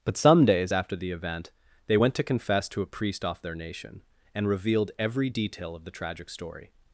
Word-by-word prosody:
But - - -3
some 155 0 +9
days 90 -2 +3
after 95 0 -1
the 90 0 -7
event 85 -1 -7 0.4
they 110 - +5
went 120 +5 +5
to 150 - 0
confess 105 -7 -1
to 100 - -4
a - - -8
priest 100 -3 -5
off 85 -1 -4
their 85 -2 -8
nation, 80 +1 -12 0.3
and 105 0 -1
revealed 105 +2 0
every 125 +5 -1
detail 105 -8 -5
of 80 -1 -16
the - - -12
tragic - - -9
story. - - -12
100 Hz, 210 wpm, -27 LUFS, 90-110 Hz, 0.4 s, some